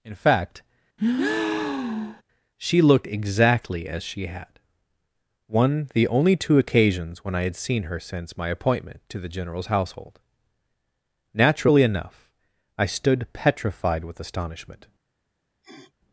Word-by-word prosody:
In 110 -2 -14
fact, - - +1 1.9
she 175 -1 +3
looked 140 -4 +6
exactly 105 -3 +1
as - - -7
she 95 - -7
had 90 +1 -12 1.0
one 130 +7 +1
the 115 +1 +4
only 155 - +4
two 150 -3 +4
occasions 90 -9 +2
when 100 -3 -6
I 90 - -1
had 90 -1 -3
seen 115 +1 -3
her 85 0 -7
since 85 -3 -11
my 85 0 -5
appointment 120 +8 -3
to 105 - -9
the 90 - -10
General's 90 0 -8
household. 100 -3 -4 1.1
Naturally 140 +5 +5
enough, 110 -8 -2 0.5
I - - +2
stood 130 -4 0
petrified 85 -2 -1
with 85 0 -14
astonishment. 85 0 -10
100 Hz, 120 wpm, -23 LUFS, 90-125 Hz, 1.9 s, looked